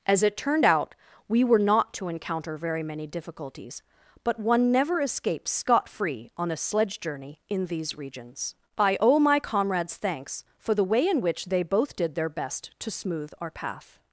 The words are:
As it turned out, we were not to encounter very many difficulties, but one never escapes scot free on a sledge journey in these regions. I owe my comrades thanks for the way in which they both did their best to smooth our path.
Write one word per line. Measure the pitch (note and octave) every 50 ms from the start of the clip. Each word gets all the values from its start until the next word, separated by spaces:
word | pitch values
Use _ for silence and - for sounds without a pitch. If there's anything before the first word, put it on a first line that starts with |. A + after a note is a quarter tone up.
| _
As | - G3+ F#3 G#3+
it | G#3 G#3
turned | - - C#4 D4 D#4+ C#4+
out, | F#3+ D#3+ D3+ C#3+ - - _ _ - - - _
we | - G#3+ A#3 B3+
were | A#3 A#3+ G#3
not | G3+ G#3 G#3 A3+ - _ -
to | - G3 F3
encounter | E3 E3 - - E3+ E3 D3+ E3+ D#3
very | D3+ E3 E3 D#3+ D#3+ D#3+
many | D#3 D3+ D#3 D#3
difficulties, | D3+ D3+ E3+ - E3 D#3 - D#3 C3+ - - G2 A#2 - - _ _ _ _ _ _ _ - _
but | A#3 A#3+ -
one | G3+ A3+ A#3+ A#3+ B3 B3
never | B3 B3+ C#4+ D4+ F4+ E4+
escapes | C#4+ C4+ - - - A3 E3 - _ -
scot | - - - - A#3+ - -
free | - - - G#3 E3+ C3+ G#2+ A#2+ - _
on | - F3 F3
a | D#3+
sledge | D3+ - - - G#3+ A3 G3+ - -
journey | - E3 D3 C3+ C3+ C#3 D3+ _ _ _
in | G3+ F#3+ F#3
these | D#3+ E3+ D#3+ D#3+ D3 -
regions. | D3+ C#3+ C#3 - B2+ A#2+ A#2+ B2+ - - - - _ _ _ _
I | - G#3 G3 G3 -
owe | G#3+ A#3 C#4+ D#4
my | D4 D4 C#4+ D4
comrades | - - - G3+ G3 G3 F#3+ F3+ E3+ E3+ -
thanks | - - F#3+ E3 C3 C3+ - - - - _ _ _
for | _ - G#3+
the | G3 F#3+
way | F#3 G#3+ A#3 D#4
in | F#4+ F#4+ C4+
which | F3+ F3 E3 - -
they | F3 F#3 F3+ F3
both | D#3 G3 G#3 C#4 - -
did | - F3 D#3+ C#3+
their | E3 D#3+ D#3+
best | D3+ D#3 C#3 C3+ - - - - _ _
to | - A3+
smooth | - - - F#3+ E3+ D#3 D3 D#3 - _
our | F3 D#3+
path. | _ - - B2+ G2 C#3 - - _ _ _ _